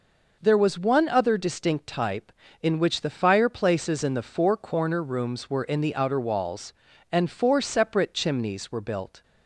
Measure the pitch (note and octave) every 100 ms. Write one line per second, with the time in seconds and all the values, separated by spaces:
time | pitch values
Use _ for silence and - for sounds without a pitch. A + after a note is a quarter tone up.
0 | _ _ _ _ F#3+ G#3+ G3+ F3 G3 C4+
1 | D#4+ B3+ A#3+ G#3+ F3+ - F3 D3+ - -
2 | A2+ G2+ _ _ - _ D#3+ D#3+ E3+ -
3 | D3+ - F3+ G3+ A#3 - G3 E3 - D3+
4 | C#3+ B2+ - - F3 G#3+ - E3 D#3+ E3+
5 | D3 B2+ A#2+ B2 - C3+ - D3 D3+ C#3
6 | C3+ C#3 A#2 G#2 F2 G2 - _ _ -
7 | _ F3 F3 - B3 C#4 - A#3 A3 G#3
8 | E3 - F3 C3 A2 G2 - A#2 G#2+ G2+
9 | F#2+ - _ _